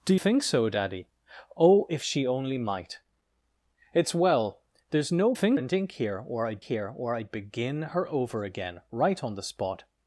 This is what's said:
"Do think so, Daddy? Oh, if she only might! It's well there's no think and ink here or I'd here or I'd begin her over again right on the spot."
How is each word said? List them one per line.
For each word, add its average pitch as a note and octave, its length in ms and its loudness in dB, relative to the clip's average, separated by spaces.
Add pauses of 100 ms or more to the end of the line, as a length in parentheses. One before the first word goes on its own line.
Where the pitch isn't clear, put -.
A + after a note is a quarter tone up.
"Do F#3+ 120 4
think G#3+ 280 4
so, A2+ 260 2
Daddy? G2 400 -4 (480)
Oh, F#3 320 6
if D#3+ 140 -4
she C#3 240 -2
only C3 320 -2
might! G2 420 -4 (920)
It's E3+ 200 2
well D#3 460 2 (300)
there's D3+ 200 0
no E3+ 240 2
think A#3 280 2
and C3+ 180 -2
ink F#3+ 200 -2
here G#2 300 -4
or A#2 220 -2
I'd G#2+ 180 -6
here G#2+ 300 -4
or A#2 220 -4
I'd A2+ 180 -6
begin A#2+ 520 -4
her E3+ 260 -4
over B2 340 -2
again F2+ 380 -8 (100)
right E3 320 0
on A2 120 -4
the F#2+ 80 -8
spot." - 400 -6 (240)